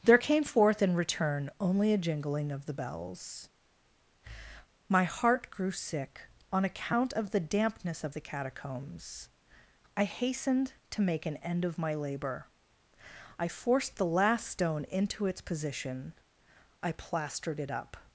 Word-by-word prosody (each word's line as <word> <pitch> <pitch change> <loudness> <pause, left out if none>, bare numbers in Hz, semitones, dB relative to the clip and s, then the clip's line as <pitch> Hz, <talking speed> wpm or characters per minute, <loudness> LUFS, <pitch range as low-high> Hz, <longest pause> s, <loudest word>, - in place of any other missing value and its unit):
There 235 +1 +12
came 300 +5 +5
forth 215 -6 +6
in 185 -3 +5
return 150 -4 0
only 200 +2 +4
a 210 - +5
jingling 150 -4 -1
of 140 +1 -9
the 150 - -4
bells. 90 - -8 1.4
My 185 -2 +6
heart 240 +7 +3
grew 190 -1 -2
sick, 150 -7 -5 0.3
on 190 0 +4
account 235 +6 +1
of 215 -3 -2
the 205 - +3
dampness 180 -2 -1
of 150 -2 -5
the 155 - -7
catacombs. 135 - -8 0.7
I 205 - +5
hastened 260 +3 0 0.2
to 215 - -2
make 170 -5 +1
an 155 -3 -3
end 175 +1 -2
of 175 -1 -3
my 160 -2 0
labor. 140 -3 -4 0.9
I 170 0 -1
forced 255 +8 +1
the 195 - +2
last 200 +7 +4
stone 160 -5 -1
into 200 +2 0
its 185 -1 -2
position; 135 - -5 0.7
I 175 - 0
plastered 160 -1 -4
it 145 -2 -4
up. - - -6
175 Hz, 145 wpm, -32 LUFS, 145-210 Hz, 1.4 s, There